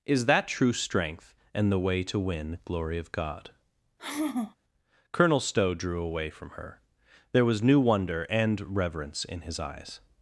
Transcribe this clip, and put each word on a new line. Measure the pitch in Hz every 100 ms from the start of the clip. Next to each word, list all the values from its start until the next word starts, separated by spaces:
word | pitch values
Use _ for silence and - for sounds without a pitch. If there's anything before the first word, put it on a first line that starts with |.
Is | - 139
that | 120 165 -
true | - 127
strength | 117 - 107 80 82 - _ _
and | 104 104
the | 95
way | 92 92
to | 92 107
win | 95 80 78 85
glory | - 85 80 85
of | 82
God?" | - 78 76 - _ _ _ _ _ - 294 302 240 214 _ _ _ _ _ _
Colonel | - 175 143
Stow | - - 95
drew | 85 92 85
away | 85 82 78
from | - 78
her. | - 80 - _ _ _ - _
There | 127
was | 120 107
new | 117 143
wonder | 120 104 90 82 -
and | 110 110 104 87 98
reverence | 87 78 73 -
in | - 87
his | 80 80
eyes. | 73 69 - - _ _